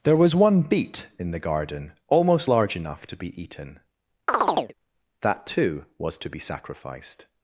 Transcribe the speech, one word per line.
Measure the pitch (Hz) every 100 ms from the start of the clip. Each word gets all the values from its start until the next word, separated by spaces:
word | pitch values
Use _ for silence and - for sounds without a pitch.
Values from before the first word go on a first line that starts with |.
There | 147
was | 156 170
one | 175 214 190
beet | 151 196 - - - -
in | 87
the | 82
garden | 82 78 76 73 76 _ _
almost | 156 175 170 135
large | 117 104 90
enough | 80 71 -
to | 92
be | 90 85
eaten; | 82 - 71 71 _ _ _ _ - 247 202 156 117 - _ _ _ _
that, | 110 - -
too, | - 113 73 - _
was | 82 -
to | 78
be | 73
sacrificed. | - 73 - 69 67 65 - - - _